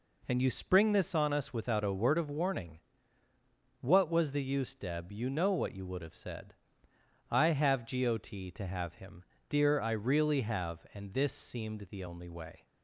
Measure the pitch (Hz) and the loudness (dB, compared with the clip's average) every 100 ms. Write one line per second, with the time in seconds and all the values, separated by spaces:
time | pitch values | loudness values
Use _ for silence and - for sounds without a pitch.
0 | _ _ - 127 131 - - 190 214 208 | _ _ -2 2 2 0 4 6 6 4
1 | 180 165 151 147 - 117 117 107 101 95 | 2 2 2 0 -2 -4 0 0 2 2
2 | 117 160 147 147 180 156 85 80 _ _ | 2 2 0 -2 -2 -2 -8 -14 _ _
3 | _ _ _ _ _ _ _ _ 123 185 | _ _ _ _ _ _ _ _ 2 4
4 | 160 165 151 143 131 139 131 - 95 85 | 4 2 2 -2 0 -2 -2 -4 -4 -4
5 | 87 101 127 139 190 175 107 95 92 90 | -6 -4 -2 0 0 0 -2 -4 -6 -6
6 | 82 - 92 87 95 - _ _ _ _ | -6 -10 -8 -10 -12 -20 _ _ _ _
7 | _ _ _ 123 160 143 147 135 117 127 | _ _ _ 0 2 2 2 2 0 0
8 | 123 113 - 101 92 - 95 95 87 - | 0 0 -4 -8 -8 -4 -4 -2 -4 -6
9 | 98 90 - _ _ 147 147 147 110 113 | -14 -14 -20 _ _ 2 4 2 0 0
10 | 107 147 151 147 107 101 85 85 - 104 | 2 2 4 2 0 0 -2 -4 -10 -10
11 | 101 113 139 - - 123 110 107 98 98 | -4 0 0 -2 -4 -4 -4 -6 -8 -6
12 | 90 87 87 85 82 82 _ _ | -6 -6 -8 -8 -10 -12 _ _